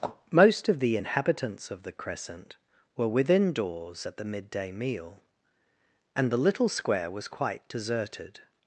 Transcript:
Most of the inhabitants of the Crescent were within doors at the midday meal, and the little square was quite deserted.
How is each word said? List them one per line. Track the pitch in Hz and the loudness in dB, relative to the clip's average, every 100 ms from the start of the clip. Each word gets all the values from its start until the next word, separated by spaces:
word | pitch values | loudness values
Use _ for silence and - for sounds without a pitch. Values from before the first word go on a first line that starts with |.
| - - _ | -8 -10 _
Most | 160 208 202 - | 8 8 8 0
of | 156 | 2
the | 127 110 | 2 0
inhabitants | 92 - 139 156 117 98 - | 0 0 0 0 -4 -6 -12
of | 95 | -10
the | 95 | -10
Crescent | - - 87 - 87 - - _ _ _ - | -10 -10 -10 -10 -14 -18 -20 _ _ _ -2
were | 117 | 2
within | 120 135 185 190 | 2 6 6 4
doors | 143 95 85 85 87 - | 2 -2 -4 -10 -10 -12
at | - | -8
the | |
midday | 107 104 98 101 95 | -8 -8 -6 -6 -6
meal, | 95 131 107 82 98 _ _ _ _ _ _ _ _ _ - | -6 -4 -4 -8 -18 _ _ _ _ _ _ _ _ _ 0
and | 127 | 2
the | 120 | 4
little | 160 196 240 | 2 2 0
square | - - 98 87 | 0 0 0 0
was | 98 - | -8 -10
quite | - 123 95 _ | -4 -4 -4 _
deserted. | 120 107 117 104 - 87 - - _ | -8 -4 -4 -4 -10 -16 -16 -20 _